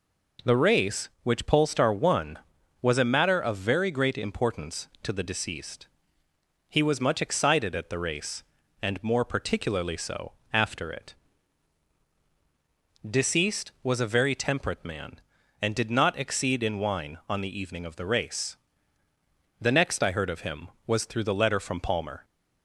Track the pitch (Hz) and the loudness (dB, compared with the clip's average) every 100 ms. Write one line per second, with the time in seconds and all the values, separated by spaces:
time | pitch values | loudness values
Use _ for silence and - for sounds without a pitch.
0 | _ _ _ - 127 120 170 226 98 - | _ _ _ -4 2 4 6 4 2 -4
1 | - _ 123 117 - 151 156 - 120 101 | -10 _ 0 0 4 4 4 4 2 4
2 | 165 151 78 78 _ _ _ _ 123 123 | 2 2 -2 -12 _ _ _ _ 2 4
3 | 120 135 175 185 117 98 92 151 190 135 | 4 4 4 2 0 -2 0 2 0 0
4 | 135 127 104 - 120 - 76 - - _ | 0 0 -8 0 -2 0 -10 -10 -12 _
5 | - 98 90 90 - 78 - - - _ | -6 -4 -4 -6 -6 -8 -10 -16 -20 _
6 | _ _ _ _ _ _ _ 151 151 143 | _ _ _ _ _ _ _ 2 2 2
7 | 131 151 - - 143 156 104 85 - 87 | 0 0 -2 0 4 4 2 -4 -6 -4
8 | 85 73 - - _ _ _ _ 98 92 | -4 -4 -10 -12 _ _ _ _ -4 -2
9 | 110 120 120 101 - 220 - 95 85 82 | 0 0 2 -2 0 -2 0 -2 -2 -6
10 | - 85 82 _ _ 110 110 - 82 78 | -6 -8 -10 _ _ 2 2 -2 -10 -10
11 | - - _ _ _ _ _ _ _ _ | -14 -20 _ _ _ _ _ _ _ _
12 | _ _ _ _ _ _ _ _ _ _ | _ _ _ _ _ _ _ _ _ _
13 | 110 123 131 170 196 - - _ 127 123 | 0 0 2 2 0 -2 -10 _ -2 0
14 | 113 120 139 131 - 139 - 87 82 76 | 2 2 2 0 -2 -2 -2 -6 -8 -10
15 | - - _ _ _ _ 107 107 113 120 | -12 -16 _ _ _ _ -2 0 0 4
16 | 165 - 135 - 135 127 110 104 104 95 | 2 0 -6 -2 0 0 0 0 -2 -2
17 | 73 76 - 101 95 98 95 87 87 80 | -6 -12 -4 -4 -4 -6 -8 -8 -10 -8
18 | 90 117 73 - - - _ _ _ _ | -2 -2 -2 -8 -8 -12 _ _ _ _
19 | _ _ _ _ _ _ 120 143 170 - | _ _ _ _ _ _ 2 2 2 0
20 | 101 92 92 82 87 76 87 _ - 113 | 0 0 -2 -4 -8 -8 -12 _ -2 0
21 | - 117 107 98 110 101 - 90 - 87 | 0 -4 -2 2 2 2 -2 -6 -2 -2
22 | 76 71 _ _ _ _ | -4 -14 _ _ _ _